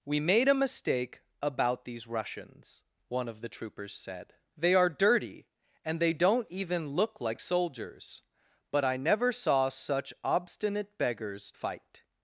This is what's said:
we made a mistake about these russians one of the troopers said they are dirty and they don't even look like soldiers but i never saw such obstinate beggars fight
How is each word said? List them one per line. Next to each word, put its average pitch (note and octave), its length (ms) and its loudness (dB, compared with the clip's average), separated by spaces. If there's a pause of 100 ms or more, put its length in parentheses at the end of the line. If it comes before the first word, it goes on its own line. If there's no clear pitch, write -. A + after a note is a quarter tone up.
we D3 140 0
made G3 280 4
a C#4 80 6
mistake D3 640 0 (200)
about B2+ 440 0
these A#2 220 -10
russians G#2+ 760 -8 (240)
one B2 200 -4
of A2 140 -10
the A2+ 80 -6
troopers G2+ 440 -8
said - 400 -10 (220)
they F3 180 2
are F3+ 160 6
dirty D#3 580 2 (380)
and D#3+ 140 -2
they E3 140 4
don't G3+ 360 2
even E3+ 400 -4
look F3 320 0
like A2+ 200 -2
soldiers C#3 840 -4 (480)
but C#3+ 140 2
i C3 120 2
never G#3 360 2
saw C3+ 360 4
such - 440 -2 (100)
obstinate G3 760 -2
beggars G#2+ 540 -4
fight - 540 -8 (180)